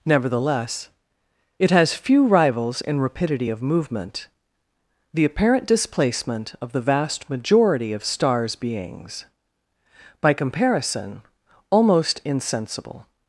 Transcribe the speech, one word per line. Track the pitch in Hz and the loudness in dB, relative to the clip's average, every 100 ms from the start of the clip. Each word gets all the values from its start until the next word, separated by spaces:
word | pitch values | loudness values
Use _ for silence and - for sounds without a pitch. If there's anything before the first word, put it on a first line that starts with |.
Nevertheless, | 160 147 123 120 143 131 117 - - _ _ _ _ _ _ _ | 2 0 2 -2 -2 -2 -4 -10 -14 _ _ _ _ _ _ _
it | 185 | 4
has | 175 160 | 4 4
few | - - 277 262 | 0 2 4 6
rivals | 190 151 117 117 123 | 4 4 2 -4 -4
in | - 143 | -4 -2
rapidity | 131 - 170 139 120 | -2 -2 -4 -2 -2
of | 110 | -4
movement, | 131 170 147 110 92 - - _ _ _ _ _ _ _ _ | -2 -2 -2 -6 -8 -12 -18 _ _ _ _ _ _ _ _
the | 160 | 0
apparent | 151 - 214 254 - | 0 2 2 2 2
displacement | 226 - - 135 - - 113 110 - | 0 0 0 0 -2 -6 -6 -8 -12
of | 123 | -6
the | 131 | -2
vast | 120 139 151 - - | 0 0 -2 -8 -8
majority | 131 120 220 220 139 113 | -8 2 4 4 0 -2
of | 104 | -6
stars | - - 143 120 113 - | -6 -2 0 0 -2 -4
beings, | 120 110 90 - 110 - - _ _ _ _ _ _ _ - _ | -6 -6 -8 -12 -16 -16 -18 _ _ _ _ _ _ _ -20 _
by | 156 | 0
comparison, | 147 135 151 254 196 - 113 98 107 _ _ _ _ _ | 2 -2 0 0 0 -2 -8 -10 -14 _ _ _ _ _
almost | 208 226 170 156 - | 4 6 4 2 -4
insensible. | 151 139 - 117 110 - - - - _ | -2 -4 -2 -6 -6 -12 -12 -18 -20 _